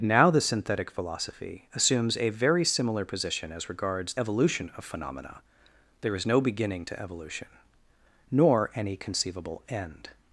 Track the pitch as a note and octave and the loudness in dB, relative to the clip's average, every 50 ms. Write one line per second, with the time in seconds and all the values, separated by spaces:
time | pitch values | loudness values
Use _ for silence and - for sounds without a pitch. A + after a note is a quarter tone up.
0 | A2 G#2+ A2 A#2+ D3+ F3+ D#3 D3 - - A#2+ G#2+ - - G#2 F#2+ F#2 - - - | 2 6 8 8 8 8 8 4 2 2 -2 -2 -2 -2 -2 -2 -4 -6 -6 -8
1 | F2+ E2+ E2 - - - - - F#2+ F2+ F2 F#2 _ _ - A#2+ - - C3+ A#2+ | -6 -6 -6 -6 -8 -8 -8 -12 -12 -12 -12 -14 _ _ -4 0 2 2 4 2
2 | A#2 A#2 A2+ A#2+ A#2 A2+ G#2 A2 B2 C#3+ E3 F3 E3 - - - B2+ A#2 G#2+ G#2 | 2 0 0 0 -2 -2 0 2 2 4 4 4 2 2 0 0 0 0 0 -2
3 | F#2+ - - F#2+ G2 F2 - - - D#2+ E2 E2+ - - F2+ - G#2 G2 F#2+ F#2 | -4 -4 -4 -4 -4 -4 -4 -6 -6 -8 -10 -10 -10 -10 -6 -4 -2 -2 -2 -2
4 | F#2 E2+ - B2+ A#2+ G#2+ G#2 A2+ C#3 F3 - - F2 E2 - - - - - E2+ | -4 -6 -4 -4 -2 0 2 4 4 4 2 -2 -6 -8 -10 -14 -12 -10 -8 -8
5 | D2 C2+ C2+ C2+ C2+ - - - _ _ _ _ _ _ _ _ _ _ _ _ | -8 -8 -10 -10 -12 -14 -16 -18 _ _ _ _ _ _ _ _ _ _ _ _
6 | - A2+ G2+ F#2 F2+ A2 A#2 C#3 C3 C3 G2+ G#2 A2 G2+ F#2+ F2 E2+ - - - | -2 -2 -2 0 0 4 4 4 4 2 0 0 -2 -2 -2 -6 -8 -10 -8 -10
7 | G#2+ F#2 F2+ E2 D#2+ D2+ - - - - - - _ _ _ _ _ _ _ _ | -8 -10 -10 -10 -10 -10 -10 -12 -12 -14 -20 -20 _ _ _ _ _ _ _ _
8 | _ _ _ _ _ _ B2 C3+ D#3+ D#3+ B2+ A2 G#2+ - - A#2 G#2 G2 G2 F#2+ | _ _ _ _ _ _ 4 6 6 8 6 6 2 0 -2 -4 -4 -4 -4 -6
9 | - - F#2 - - F#2 F2 F#2 E2 E2+ E2 E2+ _ - B2+ G#2 F#2 D#2+ D2 - | -6 -6 -4 -2 -2 -4 -4 -8 -8 -8 -10 -10 _ -8 -8 -8 -8 -8 -12 -16
10 | - - - _ _ _ | -18 -20 -20 _ _ _